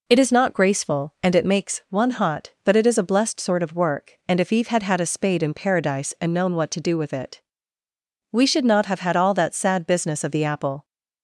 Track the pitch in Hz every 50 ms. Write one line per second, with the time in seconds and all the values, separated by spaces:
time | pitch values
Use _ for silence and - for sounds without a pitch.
0 | _ _ 240 247 269 - 247 240 262 - - - 190 190 208 - - - 151 139
1 | 139 156 _ _ - 185 180 175 - 180 196 196 - - - - _ _ 190 202
2 | 233 254 240 - 214 165 151 - - - _ _ _ 196 196 220 220 240 226 220
3 | 190 - 190 196 226 - - - - - 180 175 175 156 165 175 175 160 143 -
4 | _ - _ _ _ - 180 175 180 - 220 226 233 - 233 226 202 196 190 175
5 | 170 - - - - 196 180 170 156 151 151 - - 202 190 175 156 151 139 135
6 | 143 - - _ 175 170 170 175 185 185 175 165 156 147 - 165 - 175 170 160
7 | 151 147 - 131 123 - - _ _ _ _ _ _ _ _ _ _ _ _ _
8 | _ _ _ _ _ _ - 226 269 262 - 320 247 240 214 208 202 196 196 -
9 | 180 180 170 175 180 196 196 185 165 151 - - - 196 190 185 165 - 180 175
10 | - 170 151 - - 151 143 151 151 147 147 - - 139 135 143 _ _ _ _
11 | _ _ _ _